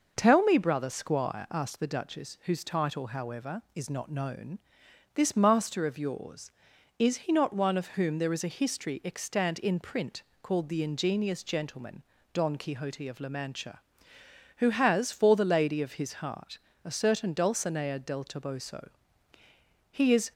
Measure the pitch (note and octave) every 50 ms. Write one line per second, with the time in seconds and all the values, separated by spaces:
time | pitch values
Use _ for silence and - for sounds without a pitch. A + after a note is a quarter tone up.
0 | _ _ _ - - A3+ C4 F4 G#4+ G#4+ F#4 B3+ F3 E3+ D3+ C3 B2+ C3 - -
1 | - - D#3 C#3 B2+ C3 - G#2 G2+ - - D#3+ C#3+ - - - D#3 C#3 D3 C3
2 | - - - D#3+ C#3+ - - _ _ - F3 D#3 - - - E3 D3+ C#3+ - C#3+
3 | C3 A2+ A#2+ C3+ B2 A#2+ A#2+ A#2+ A2 C3+ E3 A#3 _ _ _ D#3+ C3 - C#3+ C3
4 | B2+ - D3+ C#3 C#3 C3+ - - - B2 F3 - _ _ _ _ - - - -
5 | _ _ _ - D4 - - G#3 G3+ G#3 A3+ A3+ G3 - - F#3 D#3+ D3+ B2+ D3
6 | D3 C#3+ B2+ - - - - - - - _ _ _ _ _ _ _ _ _ _
7 | A#3 B3 B3 - - F#4 D#4+ D#4+ C#4+ - - G3 G3 F#3+ F#3+ F#3 F3+ - - G3
8 | F#3 D#3+ D3+ D#3+ E3 E3 E3 E3 - E3+ - - C#4 C4 - - - D#3+ C3+ C3+
9 | - F3+ - - - - - G#3 F#3 F3 E3 - - G3+ F3+ E3+ - - - B3+
10 | D#3 - - - _ _ _ _ - - F#3+ F3+ D#3+ D3 E3+ D#3+ D#3 D3+ D3+ C#3
11 | - F3+ G3 G#3 G#3+ G3+ F3+ - - - - D#3 D3+ C#3+ - C3+ A#2+ A2 - -
12 | - _ _ _ _ _ _ F3 E3 D3+ D3 C3+ - D3+ C#3+ A#2+ D3 C#3+ C3+ -
13 | D3 C3 B2 - C#3+ C3+ C#3 C#3+ C#3 C3+ C3 - - A#2 - - _ _ _ _
14 | _ - - - - - - - - - _ - A#3+ A#3+ G#3+ A3 C4 A#3 E3 F#3
15 | B3 - - - A3 G#3+ A3 G3+ G3+ F#3 F3 D#3+ D#3 D3 D3+ D3+ D3 C3+ - -
16 | D3 - - - D#3+ C#3 - - - _ - - _ _ _ _ _ E3+ - -
17 | - A3 A3 - - F#3+ D3+ E3+ F3 F#3+ A3+ - - F3+ D#3+ D#3 D3 C#3+ C#3 C3+
18 | C3+ - C#3+ C3+ C3+ - - D3 - C#3 C3+ C3 - - - - - - _ _
19 | _ _ _ _ _ _ - _ - - _ _ _ _ _ _ _ _ _ -
20 | C#4 B3+ A#3+ A#3 - - _